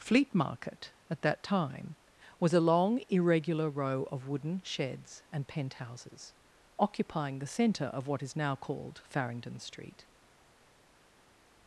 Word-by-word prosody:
Fleet 260 +5 +5
Market, - - -2 0.2
at - - -4
that - - +2
time, 170 -3 -1 0.4
was 175 -1 +4
a - - +10
long 175 +9 +5
irregular 165 -4 +4
row 135 -2 -1
of 135 -2 -7
wooden 150 +6 -3
sheds 145 -7 -5
and 145 -4 -5
penthouses, 130 -5 -9 0.5
occupying 170 -9 0
the 140 - -7
centre 210 -2 +2
of 135 +1 -6
what 140 -1 -2
is 135 - -8
now 145 -3 0
called 145 +2 -8
Farringdon 120 - -4
Street. - - -13
150 Hz, 130 wpm, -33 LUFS, 135-175 Hz, 0.5 s, a